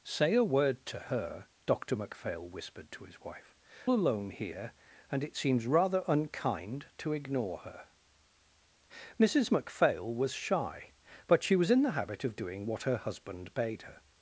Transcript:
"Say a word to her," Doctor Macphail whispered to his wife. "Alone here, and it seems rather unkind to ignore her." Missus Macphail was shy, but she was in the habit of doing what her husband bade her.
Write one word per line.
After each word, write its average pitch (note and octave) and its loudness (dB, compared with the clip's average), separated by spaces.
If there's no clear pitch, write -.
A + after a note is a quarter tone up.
"Say D#3 2
a A#3+ 6
word C#3 2
to A2 -10
her," F2 -4
Doctor - 2
Macphail F#2+ -6
whispered F2+ -12
to - -14
his F2+ -18
wife. - -14
"Alone A#2+ 2
here, F#2+ -8
and C#3 -2
it D#3 -10
seems B2+ 2
rather F#3 2
unkind C#3 -2
to D3+ -4
ignore C3 -2
her." - -14
Missus A3+ 4
Macphail A#2 2
was B2+ 0
shy, F#2 -4
but E3 6
she - 4
was F3 4
in B3+ 6
the A#3+ 0
habit G#2 -4
of G#2+ -4
doing G2 -6
what A2 -4
her B2+ 0
husband F2+ -8
bade A2+ -4
her. - -18